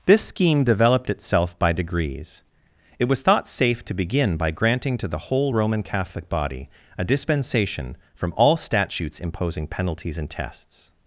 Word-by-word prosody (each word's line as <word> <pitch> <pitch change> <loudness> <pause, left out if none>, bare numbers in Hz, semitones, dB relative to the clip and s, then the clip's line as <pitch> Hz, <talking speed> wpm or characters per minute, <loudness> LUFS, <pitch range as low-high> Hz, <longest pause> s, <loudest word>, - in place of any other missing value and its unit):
This 205 +4 +8
scheme 155 -6 +3
developed 120 +1 +3
itself 85 0 0
by 85 -3 +3
degrees. 85 -5 -5 0.6
It 125 - +3
was 135 0 +1
thought - - +4
safe 120 -2 +2
to - - -6
begin 95 - 0
by 80 -1 -1
granting 120 - 0
to - - -5
the - - -5
whole 135 +1 -1
Roman 110 -1 0
Catholic 95 -3 -6
body 70 -5 -4 0.3
a 90 - -2
dispensation 125 - 0 0.2
from 85 -2 -5
all 145 +8 +6
statutes 90 - -1
imposing 85 -3 -5
penalties 85 -2 -5
and 75 -1 -6
tests. 80 - -10
95 Hz, 155 wpm, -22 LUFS, 85-125 Hz, 0.6 s, This